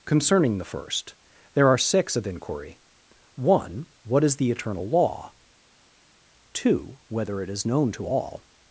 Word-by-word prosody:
Concerning 150 Hz, -, +4 dB
the 90 Hz, -, -7 dB
first -, -, -6 dB, 0.4 s
there 140 Hz, -1 st, +6 dB
are 130 Hz, -1 st, +7 dB
six 185 Hz, +6 st, +2 dB
of 120 Hz, -3 st, -2 dB
inquiry: 95 Hz, -4 st, -10 dB, 0.6 s
one, 140 Hz, +9 st, +1 dB, 0.2 s
What 135 Hz, +5 st, +2 dB
is 145 Hz, -3 st, +3 dB
the 130 Hz, -3 st, +1 dB
eternal 115 Hz, -4 st, -4 dB
law? -, -, +1 dB, 1.2 s
Two, 130 Hz, -, -1 dB
Whether 110 Hz, -3 st, -5 dB
it 95 Hz, -, -6 dB
is 100 Hz, 0 st, -4 dB
known 130 Hz, +2 st, +1 dB
to -, -, -9 dB
all? -, -, -4 dB
120 Hz, 145 wpm, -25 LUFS, 105-145 Hz, 1.2 s, are